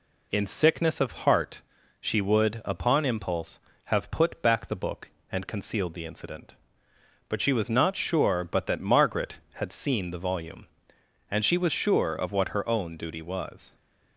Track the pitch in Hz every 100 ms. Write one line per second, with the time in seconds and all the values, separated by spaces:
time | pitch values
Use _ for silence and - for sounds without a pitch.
0 | _ _ _ 104 104 - 156 - 165 -
1 | 127 - - 101 - - _ _ _ _
2 | - 107 98 107 110 110 - 92 120 143
3 | 147 113 - 87 82 - _ _ - 104
4 | - - 170 - 117 117 - 98 87 85
5 | - _ _ 95 92 104 - 110 90 82
6 | 82 85 - 76 - - _ _ _ _
7 | _ _ _ 110 - 127 101 117 165 190
8 | - 160 113 90 87 98 - 85 95 131
9 | 135 87 80 - _ - 98 - 147 117
10 | 90 85 92 92 82 - - _ _ _
11 | _ _ _ 104 107 175 175 - - 170
12 | 87 80 90 98 95 104 104 113 87 82
13 | 85 78 82 92 82 - - _ _ _
14 | _